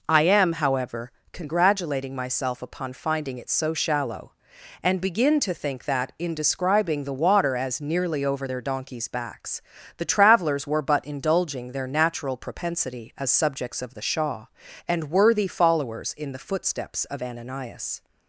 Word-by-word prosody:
I 155 -1 +6
am, 190 0 +5
however, 130 -5 -2 0.2
congratulating 165 -5 +1
myself 125 0 -2
upon 130 +1 -8
finding 150 -2 -3
it 120 - -12
so 155 0 +2
shallow, 150 -2 -2 0.5
and 185 +1 +2
begin 235 - +2
to 195 -10 0
think 140 -5 -6
that, 130 -2 -1
in 170 -1 -3
describing 165 0 +2
the 140 - -4
water 165 -1 +3
as 130 0 -2
nearly 155 -1 -1
over 140 -1 -2
their 130 -1 -5
donkeys' 130 -2 -5
backs, 120 -1 -5 0.4
the 170 - -4
travellers 180 -9 +6
were 155 +1 0
but 145 0 +1
indulging 145 -3 -1
their 135 -1 -4
natural 150 -1 0
propensity 130 -6 -4
as 135 -2 -2
subjects 135 -5 +2
of 125 0 -8
the - - -13
Shah, 150 -9 -1 0.4
and 165 -3 -2
worthy 210 +1 +5
followers 160 -11 +1
in 150 -2 -7
the 130 - -9
footsteps 195 +4 -2
of 140 -2 -8
Ananias. 125 +1 -6
145 Hz, 150 wpm, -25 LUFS, 130-170 Hz, 0.5 s, I